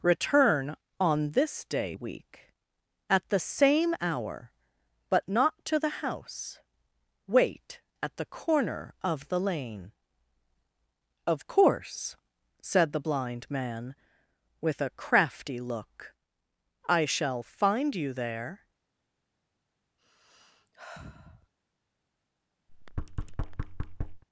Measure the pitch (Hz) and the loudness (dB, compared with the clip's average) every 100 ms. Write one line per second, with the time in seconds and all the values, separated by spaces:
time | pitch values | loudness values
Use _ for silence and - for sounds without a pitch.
0 | 175 175 - 294 254 147 135 156 _ _ | 4 2 4 6 6 4 -2 -8 _ _
1 | 180 151 147 190 302 - - 139 95 82 | 2 2 2 2 0 -4 -4 -2 -2 -6
2 | 113 64 _ - _ _ _ _ _ _ | -8 -10 _ -20 _ _ _ _ _ _
3 | _ 190 _ 196 - - 277 294 339 - | _ 0 _ -2 -2 4 4 4 2 0
4 | 175 139 104 69 - _ _ _ _ _ | -2 -2 -4 -8 -14 _ _ _ _ _
5 | _ 185 - 202 294 _ - 311 302 - | _ 0 2 2 2 _ -2 0 0 -2
6 | 277 104 - - - - _ _ _ _ | -4 -6 -10 -12 -12 -14 _ _ _ _
7 | _ _ - 240 139 - _ - _ _ | _ _ 4 4 4 -2 _ -20 _ _
8 | 151 - 160 - - 311 190 90 82 _ | -6 -4 -10 -6 2 2 2 -4 -8 _
9 | 185 151 - 180 196 165 123 104 92 _ | -2 -2 -2 0 0 -2 -4 -8 -12 _
10 | _ _ _ _ _ _ _ _ _ _ | _ _ _ _ _ _ _ _ _ _
11 | _ _ - 151 - - 370 123 - - | _ _ -2 -2 0 6 6 4 -6 -12
12 | - - _ _ _ _ - 190 160 147 | -12 -14 _ _ _ _ 0 4 4 0
13 | 156 143 123 120 - 139 127 117 123 - | -2 -2 -2 -6 -6 -4 -4 -6 -8 -14
14 | _ _ _ _ _ _ 165 - 135 - | _ _ _ _ _ _ -4 0 -4 -4
15 | - 226 123 - - 123 123 113 - - | 4 4 4 -2 -8 -6 -4 -6 -6 -18
16 | - _ _ _ _ _ _ _ - 170 | -20 _ _ _ _ _ _ _ 0 2
17 | 151 - 143 127 - - 196 226 294 214 | 2 0 -2 -2 -8 0 2 2 -2 -2
18 | 143 127 117 113 120 202 _ _ _ _ | -4 -4 -4 -4 -8 -12 _ _ _ _
19 | _ _ _ _ _ _ _ _ _ _ | _ _ _ _ _ _ _ _ _ _
20 | _ _ _ _ _ _ _ _ - - | _ _ _ _ _ _ _ _ -18 -16
21 | - - - - _ _ _ _ _ _ | -16 -18 -20 -20 _ _ _ _ _ _
22 | _ _ _ _ _ _ _ - - - | _ _ _ _ _ _ _ -20 -6 -6
23 | - - - - - - - - - - | -4 -8 -8 -6 -6 -6 -10 -8 -8 -6
24 | - - - | -8 -8 -14